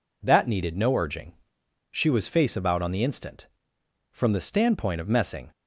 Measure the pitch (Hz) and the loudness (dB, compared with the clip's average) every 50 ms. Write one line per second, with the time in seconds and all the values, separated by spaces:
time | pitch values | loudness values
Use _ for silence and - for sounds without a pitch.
0 | _ _ _ _ - 107 143 196 - 127 110 95 85 85 80 92 107 127 135 104 | _ _ _ _ 2 4 4 4 4 2 -2 -2 -2 -2 -2 0 0 2 2 0
1 | 85 73 - - - - - _ _ _ _ _ _ _ _ _ _ _ - - | -2 -2 -6 -10 -12 -16 -20 _ _ _ _ _ _ _ _ _ _ _ -8 -2
2 | - 160 131 110 95 - - 165 151 120 - 101 92 90 87 87 90 87 92 95 | 0 2 2 2 0 0 2 2 2 2 0 -2 0 0 0 0 0 -2 -2 -2
3 | 113 147 - - - 76 - - - _ _ _ _ _ _ _ _ _ _ _ | -2 -2 -2 -4 -6 -10 -14 -16 -20 _ _ _ _ _ _ _ _ _ _ _
4 | _ _ _ - 131 113 104 92 - - - 196 226 247 - - - 101 87 82 | _ _ _ -2 0 0 0 0 -2 -2 0 0 2 2 0 0 -2 -4 -2 -2
5 | 82 98 117 120 101 - - 71 64 71 _ _ _ | -2 0 0 0 0 0 -4 -6 -10 -16 _ _ _